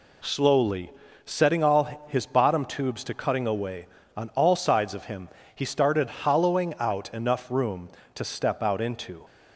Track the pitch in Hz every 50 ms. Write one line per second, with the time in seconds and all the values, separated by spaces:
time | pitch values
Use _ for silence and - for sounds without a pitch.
0 | _ _ - - - - - - 143 143 139 135 120 104 98 92 90 - - -
1 | - - - - _ - - - 156 147 165 170 156 151 147 151 143 - - -
2 | - - - 131 - - - 131 123 143 156 151 131 - - - 135 131 117 -
3 | - - 110 - - 147 131 131 123 113 110 104 101 95 92 90 87 - - -
4 | _ _ _ 107 117 110 _ 135 147 175 180 - - - 127 110 107 101 101 98
5 | - - 110 95 92 85 - - - - _ - 135 - - - 143 143 151 156
6 | 139 - - - - 147 139 160 175 180 175 185 180 170 156 - 120 113 101 98
7 | 101 - - 113 117 123 123 123 - - 123 131 127 110 95 90 87 90 - -
8 | - _ _ - 110 - - - - 117 101 - 113 104 101 98 113 120 120 117
9 | - - 90 80 80 - _ _ _ _ _